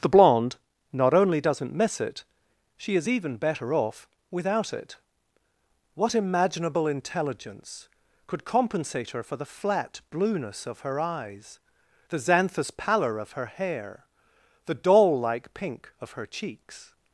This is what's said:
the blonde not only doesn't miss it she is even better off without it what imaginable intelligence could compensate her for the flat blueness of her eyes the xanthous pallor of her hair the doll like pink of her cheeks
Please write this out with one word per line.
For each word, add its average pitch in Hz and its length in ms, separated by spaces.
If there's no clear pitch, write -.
the 156 80
blonde 131 460
not 131 220
only 180 260
doesn't 139 340
miss 208 280
it - 220
she - 200
is 165 120
even 180 300
better 147 360
off 113 340
without 190 420
it - 240
what 226 220
imaginable 175 720
intelligence 139 1000
could - 200
compensate 180 680
her 120 120
for - 120
the 135 100
flat 185 640
blueness 165 560
of 117 140
her 139 200
eyes 127 600
the 170 100
xanthous 175 520
pallor 160 460
of 107 140
her 127 160
hair 120 580
the 165 100
doll 185 440
like 117 340
pink 151 360
of 113 120
her 113 140
cheeks - 680